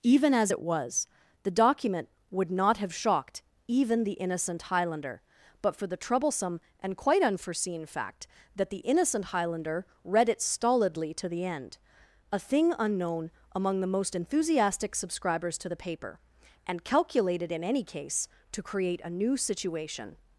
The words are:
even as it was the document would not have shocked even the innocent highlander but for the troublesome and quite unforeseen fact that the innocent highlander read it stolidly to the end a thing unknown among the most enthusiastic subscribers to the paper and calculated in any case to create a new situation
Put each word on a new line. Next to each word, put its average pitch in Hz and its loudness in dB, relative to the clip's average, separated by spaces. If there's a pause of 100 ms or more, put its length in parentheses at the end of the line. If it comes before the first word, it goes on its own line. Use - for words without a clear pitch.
even 269 6
as 220 4
it 185 0
was 156 -2 (360)
the 190 -2
document 220 2 (220)
would 185 0
not 196 4
have 196 -6
shocked - 0 (240)
even 233 2
the 196 0
innocent 180 -4
highlander 160 -2 (380)
but 190 2
for 202 -6
the 175 -6
troublesome 240 -2 (180)
and 190 -6
quite 359 4
unforeseen 180 -2
fact - -8 (260)
that 190 -2
the 196 -6
innocent 254 2
highlander 170 -2 (180)
read 214 4
it - 0
stolidly 185 0
to - -6
the 170 -2
end 156 -6 (520)
a 208 0
thing 311 2
unknown 175 0 (240)
among 190 0
the 185 -2
most 190 0
enthusiastic 220 0
subscribers 170 -4
to - -8
the 170 -6
paper 151 -8 (480)
and 175 -6
calculated 185 0
in 165 -4
any 226 0
case 143 -6 (240)
to - -8
create 180 -2
a 170 -8
new 214 0
situation 156 -6 (220)